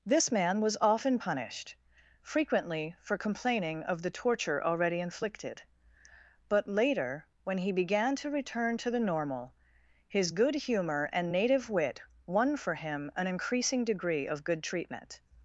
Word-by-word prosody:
This 305 +2 +5
man 195 -1 +3
was 215 -1 +2
often 225 +4 +4
punished, 230 - -5 0.5
frequently 175 - -1
for 205 - -2
complaining 200 -6 -1
of 180 -2 -2
the 180 0 -3
torture 230 - 0
already 170 +1 +2
inflicted. 195 +5 -6 0.9
But 205 0 +2
later, 200 - +1 0.2
when 190 0 -2
he 195 +2 -1
began 210 +8 +2
to 290 - -4
return 235 -5 -1
to 240 +1 -3
the 240 -1 +1
normal, 145 - -2 0.6
his 190 -4 +1
good 235 - +3
humor 185 - 0
and 175 -1 -1
native 240 +6 +3
wit 175 -7 0 0.2
won 235 +11 +2
for 175 -9 -2
him 150 -2 -6
an 185 0 0
increasing 245 +6 +1
degree 175 -9 -1
of 150 -1 -4
good 170 -2 -1
treatment. 165 - -6
195 Hz, 150 wpm, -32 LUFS, 170-235 Hz, 0.9 s, This